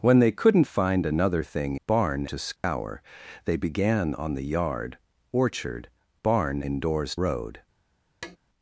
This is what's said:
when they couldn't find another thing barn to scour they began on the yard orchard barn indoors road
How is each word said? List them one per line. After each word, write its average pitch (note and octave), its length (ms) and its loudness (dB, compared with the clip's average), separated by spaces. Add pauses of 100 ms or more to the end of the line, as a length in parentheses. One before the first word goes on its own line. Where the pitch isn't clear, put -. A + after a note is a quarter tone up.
when B2+ 160 6
they A#2 140 6
couldn't G3+ 320 4
find F#2+ 420 2
another E2 400 2
thing C#2+ 400 -4
barn C#2+ 420 0
to - 120 -8
scour A#1 640 -6 (440)
they F2 100 0
began F2 600 0
on D2+ 200 -4
the C2+ 80 -4
yard C#2 540 -4 (340)
orchard B1+ 560 -4 (340)
barn D#2 420 0
indoors C#2+ 580 -2
road A#1+ 420 -2 (1000)